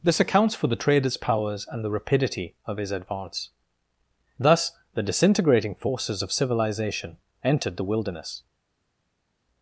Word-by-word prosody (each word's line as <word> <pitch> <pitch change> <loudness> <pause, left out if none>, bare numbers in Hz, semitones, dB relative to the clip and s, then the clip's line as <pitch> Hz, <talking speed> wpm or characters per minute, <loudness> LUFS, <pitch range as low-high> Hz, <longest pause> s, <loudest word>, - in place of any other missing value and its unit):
This 170 -2 +3
accounts 215 +3 +4
for - - -1
the 115 - 0
trader's 140 -2 +2
powers 105 -2 -2
and 115 -3 -7
the 105 - -2
rapidity 105 - -1
of 105 -2 -6
his 100 -2 -4
advance. 95 -2 -6 0.9
Thus - - +5 0.2
the - - -1
disintegrating 140 - +4
forces 110 -2 -3
of 95 - -6
civilization 110 - -1 0.3
entered 130 -8 +1
the 100 - -4
wilderness. 100 -5 -4
110 Hz, 130 wpm, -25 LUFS, 100-135 Hz, 0.9 s, Thus